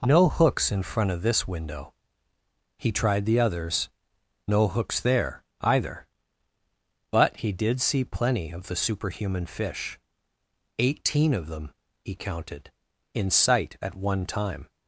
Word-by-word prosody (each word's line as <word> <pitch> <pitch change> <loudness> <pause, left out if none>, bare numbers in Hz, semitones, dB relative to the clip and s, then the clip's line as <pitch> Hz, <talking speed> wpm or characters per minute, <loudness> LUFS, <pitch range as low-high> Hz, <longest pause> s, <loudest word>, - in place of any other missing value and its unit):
No 165 +8 +7
hooks 165 -4 +4
in 100 -2 -1
front 100 0 -1
of 85 -1 -4
this 115 +3 +2
window. 80 -6 -8 0.9
He 115 - 0
tried 100 -1 +1
the 115 +2 +4
others. 85 -8 0 0.6
No 105 +1 +4
hooks 115 +2 -1
there, 125 0 0 0.2
either. - - 0 1.0
But - - +4
he 110 - -3
did 110 +7 -1
see 130 0 +2
plenty 120 -10 -2
of 90 +2 -11
the 90 - -5
superhuman 95 -3 -2
fish. 75 - -6 0.8
Eighteen 145 +3 +2
of 80 -7 -4
them, 75 -2 -9 0.3
he 95 - -7
counted, 85 -7 -8 0.4
in 95 - -2
sight - - +5
at - - -6
one 95 -1 -2
time. 100 -2 -5
100 Hz, 135 wpm, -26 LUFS, 85-120 Hz, 1.0 s, No